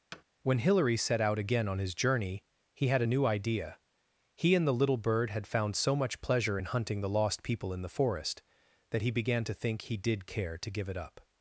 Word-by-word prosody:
When 130 -1 +3
Hilary 165 - +4
set 115 +1 +2
out 105 0 +2
again 110 +1 +1
on 95 -1 -2
his 95 -1 -3
journey, 105 -3 0 0.3
he 140 - 0
had 130 0 +3
a 120 - +2
new 135 +4 +2
idea. 110 -1 -1 0.6
He 180 +3 +5
and 170 -3 +3
the 135 - +4
little 135 +1 +3
bird 115 +1 +1
had 105 -2 -5
found 105 -4 -1
so 135 +1 +3
much 135 -3 -2
pleasure 115 -6 +1
in 95 -1 -4
hunting 105 -2 -2
the 100 - -2
lost 105 0 +1
people 105 -6 -3
in 90 - -6
the 90 - -6
forest, - - -1 0.5
that 115 -2 -1
he 125 - +1
began 120 0 0
to 110 - -4
think 110 -1 -3
he 115 - -4
did 100 -2 -2
care 85 -6 -5
to 110 - -7
give 100 -1 -5
it 95 - -6
up. 85 -4 -11
110 Hz, 225 wpm, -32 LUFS, 100-125 Hz, 0.6 s, He